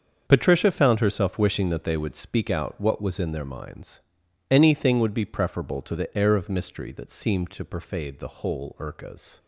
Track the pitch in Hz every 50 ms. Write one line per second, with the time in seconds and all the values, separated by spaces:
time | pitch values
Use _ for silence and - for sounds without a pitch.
0 | _ _ _ _ _ _ 143 123 - - 175 170 - 202 - - 151 127 117 104
1 | 113 101 - - 104 90 - - 104 98 - - 98 90 82 80 - 85 80 80
2 | 76 73 - - - - - 117 107 - 92 78 73 - - - 101 107 - -
3 | 104 95 90 - 90 82 78 78 71 69 65 60 50 50 50 - - - - -
4 | _ _ _ _ _ _ _ _ _ _ 135 139 160 160 151 - - 131 123 120
5 | 117 107 104 117 104 - - - 95 85 - 90 73 67 69 69 - - - 80
6 | 87 - _ 104 101 104 107 98 90 - 98 92 87 - _ - 65 57 - -
7 | - - - - - 117 101 92 90 - - - 80 - - 85 - - - 87
8 | 76 71 67 69 - - - - - 98 82 67 69 69 - - 80 76 - -
9 | - 50 50 - - - - _ _